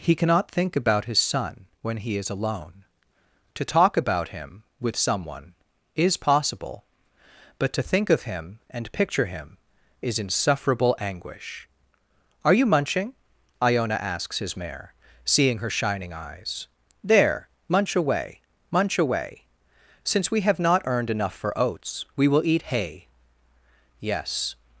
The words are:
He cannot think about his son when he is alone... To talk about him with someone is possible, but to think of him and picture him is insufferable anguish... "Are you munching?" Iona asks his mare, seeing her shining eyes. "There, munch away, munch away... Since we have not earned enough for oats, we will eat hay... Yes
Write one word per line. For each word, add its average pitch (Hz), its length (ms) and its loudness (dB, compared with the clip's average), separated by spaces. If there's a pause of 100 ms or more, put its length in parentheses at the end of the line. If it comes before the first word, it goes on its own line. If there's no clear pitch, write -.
He 170 120 4
cannot 165 340 2
think 180 260 -2
about 110 300 2
his 117 140 -2
son - 480 -4 (160)
when 117 140 -4
he 104 200 -2
is 98 140 -4
alone... 98 420 -4 (800)
To - 100 -6
talk 170 340 4
about 90 320 0
him 87 340 -14 (160)
with 117 160 -2
someone 85 580 -4 (420)
is 180 220 2
possible, 143 680 0 (760)
but 135 140 0
to 135 100 -2
think 208 260 0
of 165 140 4
him 92 340 -8 (140)
and 120 220 -8
picture 143 340 0
him 82 300 -12 (440)
is 117 160 -2
insufferable 123 840 2
anguish... - 680 -10 (760)
"Are 160 120 6
you 262 100 4
munching?" 185 480 2 (480)
Iona 120 320 4
asks 95 460 -4
his 95 180 -6
mare, 82 380 -10 (280)
seeing 127 360 2
her 110 100 -4
shining 98 440 -4
eyes. 80 520 -10 (380)
"There, 185 440 4 (220)
munch 190 260 0
away, 120 460 -2 (300)
munch 190 260 0
away... 101 460 -2 (600)
Since - 280 0
we 220 100 2
have 185 160 2
not 175 280 4
earned 120 260 0
enough 107 240 0
for - 200 -4
oats, - 500 -2 (100)
we 139 120 4
will 143 160 4
eat 165 200 0
hay... 90 420 -4 (920)
Yes - 560 -4 (240)